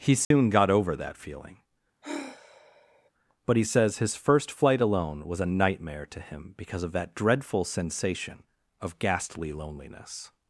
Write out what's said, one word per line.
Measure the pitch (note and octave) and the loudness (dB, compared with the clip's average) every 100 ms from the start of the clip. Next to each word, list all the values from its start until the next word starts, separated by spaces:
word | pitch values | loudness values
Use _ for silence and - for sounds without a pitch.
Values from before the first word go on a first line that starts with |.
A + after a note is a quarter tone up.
He | - | 2
soon | C3 - D3 A#2 | 2 4 4 6
got | G#2 G2 | 6 6
over | G2+ F2+ | 4 2
that | D2 C#2+ | -4 -8
feeling, | - - C#2 - F#2+ _ _ _ _ D4+ D4+ C4+ - - - _ _ _ _ _ _ _ _ - | -10 -14 -14 -16 -20 _ _ _ _ -10 -10 -10 -18 -20 -20 _ _ _ _ _ _ _ _ 0
but | A2+ | 2
he | |
says | A2 B2 A2 - | 4 2 2 0
his | A2 | -4
first | - - C#3+ - | -2 2 2 2
flight | - C#3+ C3 | 0 2 4
alone | A2+ G2 D#2+ D2 D2 | 2 2 -2 -6 -8
was | F2 | -4
a | F2+ | -2
nightmare | F#2 F#2+ - E2 D2 D2 | 2 2 2 -8 -10 -12
to | - | -14
him | - D2+ E2 - | -12 -14 -14 -16
because | F2 F#2 | -10 -6
of | F2 | -4
that | F2 F2 - | -4 -6 -2
dreadful | G#2 C3+ C3 G#2 | 2 2 0 -4
sensation | F2 - E2+ - G2 F2 - - _ _ _ _ | -2 -4 -4 -4 -4 -4 -8 -16 _ _ _ _
of | F#2 - | -12 -4
ghastly | G2+ F2 - E2 D#2+ | -2 -2 -4 -8 -8
loneliness." | D2+ D2+ D2 C#2 - - - - _ | -8 -10 -12 -16 -18 -16 -18 -18 _